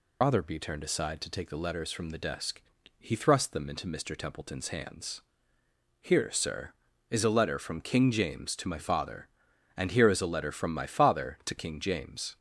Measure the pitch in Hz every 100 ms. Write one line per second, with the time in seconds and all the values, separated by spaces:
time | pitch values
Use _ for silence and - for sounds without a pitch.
0 | _ _ 135 120 80 78 - 76 78 -
1 | 78 78 - - 85 76 85 82 80 -
2 | 82 78 80 65 - - _ _ - _
3 | - 113 - 139 - - 71 71 - 78
4 | - - 76 71 76 67 - 82 - 80
5 | - - _ _ _ _ _ _ _ _
6 | - 175 - - - - - _ _ _
7 | _ 113 110 110 98 71 - 80 - 127
8 | 131 110 87 67 78 - 95 80 - 85
9 | 71 53 - _ _ _ _ - 92 107
10 | 113 95 90 82 73 - 87 76 69 -
11 | 143 80 73 76 - - 85 76 101 85
12 | - - - -